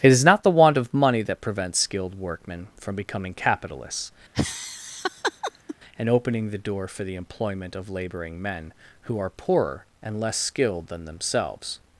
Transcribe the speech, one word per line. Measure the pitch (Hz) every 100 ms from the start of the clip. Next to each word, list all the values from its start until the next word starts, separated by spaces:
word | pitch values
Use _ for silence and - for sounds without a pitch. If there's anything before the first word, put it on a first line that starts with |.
It | 135
is | 127
not | 151 208
the | 202
want | 165 160 139
of | 120
money | 143 139 117
that | 101 92
prevents | 117 98 90 85
skilled | - 98 92 98
workmen | 92 82 - 87 90
from | - -
becoming | 98 101 101 92
capitalists, | 87 127 104 85 69 57 - - - - - - - - - - - - - - - - _ - - - -
and | 113
opening | 120 123 113 107
the | 104
door | 104 98 95
for | -
the | 95
employment | 92 90 - 107 95 90
of | 95 98
laboring | 95 90 90 82 85
men | 101 87 80 - - -
who | - 110
are | 92
poorer | - - 180 85 67 - _
and | 113 107
less | 110
skilled | - - - 120 87 82
than | 85
themselves. | 80 80 - 123 80 50 - - _